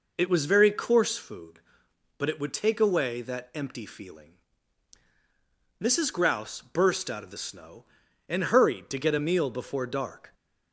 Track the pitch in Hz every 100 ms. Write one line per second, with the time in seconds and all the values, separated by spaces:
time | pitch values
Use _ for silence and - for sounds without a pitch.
0 | _ - 180 175 143 202 208 208 - 233
1 | 202 - - 98 82 - _ _ _ _
2 | _ _ 143 156 143 - 214 220 214 175
3 | 131 120 117 123 - 156 139 - 104 -
4 | 95 78 76 85 _ _ _ _ _ _
5 | _ _ _ _ _ _ _ _ 214 294
6 | 311 170 170 117 110 - - 160 185 147
7 | - 107 95 95 - 95 82 98 _ _
8 | _ _ - 180 143 240 190 104 95 135
9 | 151 147 151 180 139 117 - 139 123 139
10 | 117 - - _ _ _ _